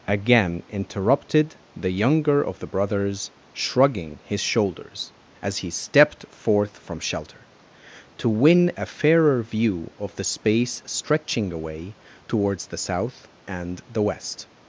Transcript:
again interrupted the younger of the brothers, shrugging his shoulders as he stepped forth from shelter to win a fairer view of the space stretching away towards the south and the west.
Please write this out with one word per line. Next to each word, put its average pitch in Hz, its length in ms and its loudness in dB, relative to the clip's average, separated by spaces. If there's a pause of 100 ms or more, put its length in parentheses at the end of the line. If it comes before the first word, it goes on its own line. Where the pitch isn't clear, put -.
again 104 600 2
interrupted 110 840 0 (200)
the 92 160 -2
younger 143 500 2
of - 180 -6
the 90 60 -6
brothers, 101 640 -2 (220)
shrugging 104 720 0
his 104 160 -4
shoulders - 720 -4 (300)
as 101 160 -4
he 90 120 -6
stepped - 600 2
forth 104 480 0
from 82 220 -10
shelter - 480 -10 (680)
to 120 140 0
win 165 460 6
a 104 80 -6
fairer 151 580 2
view 107 560 -2
of 101 180 -8
the - 80 -6
space - 600 0
stretching 123 680 -4
away 80 440 -8 (320)
towards 101 400 0
the - 100 -8
south 95 520 -4 (180)
and 90 400 -6
the 113 140 -2
west. - 480 -6 (180)